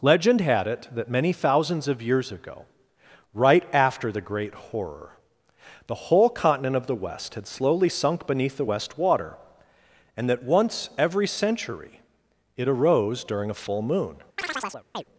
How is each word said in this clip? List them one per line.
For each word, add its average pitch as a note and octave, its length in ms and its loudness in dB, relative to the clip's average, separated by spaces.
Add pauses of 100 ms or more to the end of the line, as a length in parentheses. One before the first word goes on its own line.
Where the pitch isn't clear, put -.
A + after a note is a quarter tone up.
Legend F3 400 6
had A#2+ 260 2
it, - 240 -6
that A#2 200 -6
many C3 200 2
thousands D3+ 560 0
of B2+ 140 -2
years B2 300 0
ago, - 340 -16 (680)
right C3 380 6
after C3 400 2
the G2+ 100 -4
Great G#2 320 -6
Horror, D#2 580 -10 (720)
the - 240 -10
whole G#3 200 6
continent C3+ 460 0
of B2 120 -2
the C3+ 80 -2
west F#2 400 -10
had G#2+ 120 -10
slowly E3 420 2
sunk - 360 -2
beneath C3+ 320 -2
the C#3+ 80 -2
West G#2 340 -4
Water, C#3+ 380 0 (800)
and B2 140 -2
that B2 140 0
once F#3 540 0
every F3 300 0
century F3 720 -4 (560)
it B2 140 0
arose B2 540 2
during G#2 280 -4
a G2+ 40 -6
full G#2 260 -4
moon. A2 420 -4 (960)